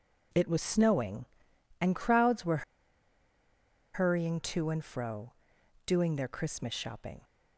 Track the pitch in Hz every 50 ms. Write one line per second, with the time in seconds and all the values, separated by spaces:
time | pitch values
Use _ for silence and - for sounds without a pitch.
0 | _ _ _ _ _ _ _ 175 175 - 165 160 - - - 214 220 220 202 139
1 | 113 95 101 120 127 _ _ _ _ _ _ _ _ _ - _ 175 185 180 -
2 | - - 233 233 233 240 240 - - 170 160 147 - _ _ _ _ _ _ _
3 | _ _ _ _ _ _ _ _ _ _ _ _ _ _ _ _ _ _ - -
4 | 185 180 175 170 165 165 165 165 - - - 175 156 156 160 160 151 - - 131
5 | 120 113 110 104 104 120 _ _ _ _ _ _ _ _ _ - _ - 180 175
6 | 175 165 156 139 131 - - - - 151 - - - 120 - - - 120 117 -
7 | - - 67 - - _ _ _ _ _ _